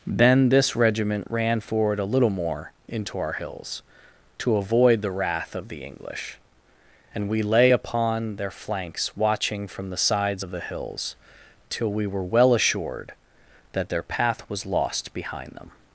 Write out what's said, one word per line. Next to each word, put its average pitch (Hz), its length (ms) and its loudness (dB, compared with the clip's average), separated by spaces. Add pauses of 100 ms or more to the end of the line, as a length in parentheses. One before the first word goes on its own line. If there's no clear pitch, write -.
Then 127 440 6
this 131 260 4
regiment 107 540 2
ran 113 300 0
forward 107 400 0
a 101 60 0
little 120 240 4
more 85 420 -4 (180)
into 104 300 -6
our 78 140 -2
hills - 500 -10 (560)
to 113 180 2
avoid 113 440 4
the 101 100 -2
wrath 87 440 -4
of 92 120 -8
the 76 160 -12
English, 50 560 -12 (760)
and 104 160 -4
we 110 140 0
lay 117 300 6
upon 113 680 0
their 98 140 -6
flanks 92 640 -6
watching 104 500 0
from 95 220 -8
the 90 80 -6
sides 101 480 0
of 92 80 -8
the 90 100 -6
hills 62 560 -8 (540)
till 110 200 -2
we 104 160 -2
were 95 180 -4
well 120 300 6
assured 76 580 -2 (600)
that 95 160 -2
their 85 140 -2
path - 480 -2
was 101 160 -6
lost 82 480 -2
behind 78 380 -10
them. - 180 -16 (240)